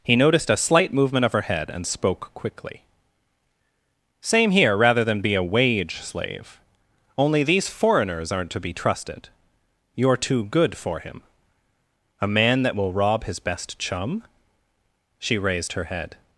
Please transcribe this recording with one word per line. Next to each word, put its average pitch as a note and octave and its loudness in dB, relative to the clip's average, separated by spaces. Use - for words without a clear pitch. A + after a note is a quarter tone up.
He A#2+ 4
noticed D3+ 4
a G#2 4
slight E3+ 2
movement C3 2
of A2+ 0
her G#2+ 0
head D#2 -4
and F2+ -8
spoke - -4
quickly. - -12
"Same A3+ 2
here C#3+ 4
rather A#2 6
than G#2+ 0
be G#2 0
a F#2 2
wage G#2 0
slave. - -10
Only D3 2
these F3+ 2
foreigners G2 0
aren't F#2 -4
to G2+ -6
be F2 -6
trusted. - -4
You're B2+ 2
too B2 -2
good A#2 0
for E2 -8
him. - -16
A G2+ 0
man A2+ 2
that B2+ -2
will G2 -2
rob G2+ 0
his F#2 -8
best - -8
chum?" A#2+ -6
She - -2
raised F#2 -2
her F2+ -6
head. E2 -8